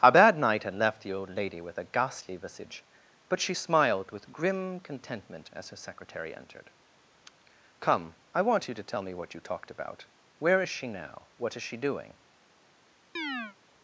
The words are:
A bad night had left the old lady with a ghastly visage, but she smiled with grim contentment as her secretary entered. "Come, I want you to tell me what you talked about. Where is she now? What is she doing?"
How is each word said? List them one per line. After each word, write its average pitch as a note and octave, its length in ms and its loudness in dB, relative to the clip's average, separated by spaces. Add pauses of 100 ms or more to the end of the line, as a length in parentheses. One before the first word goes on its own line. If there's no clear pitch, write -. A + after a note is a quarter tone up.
A B2 80 12
bad F3+ 280 10
night A2 260 2
had F#2+ 120 -4
left G#2+ 260 2
the G2 100 -6
old G2 160 -4
lady F#2 320 -4
with E2+ 180 -8
a F2+ 60 -6
ghastly B2 540 -4
visage, - 480 -14 (420)
but F#3 100 0
she - 160 -2
smiled C#3 600 2
with G#2 180 -14
grim F#3 480 -4
contentment A2+ 720 -12
as - 180 -12
her G2+ 60 -16
secretary E2+ 560 -12
entered. - 380 -18 (1080)
"Come, F#2 340 2 (180)
I F3 100 0
want G#3 260 2
you B2 60 -6
to G#2 100 -10
tell G#2+ 180 -4
me F#2+ 100 -8
what F2 220 -8
you E2+ 60 -12
talked - 320 -8
about. - 340 -12 (320)
Where F#3 240 2
is F3 80 -2
she - 180 -8
now? F2+ 420 -10 (100)
What A#2+ 180 -4
is A#2 60 -10
she - 160 -10
doing?" F#2+ 380 -4 (1700)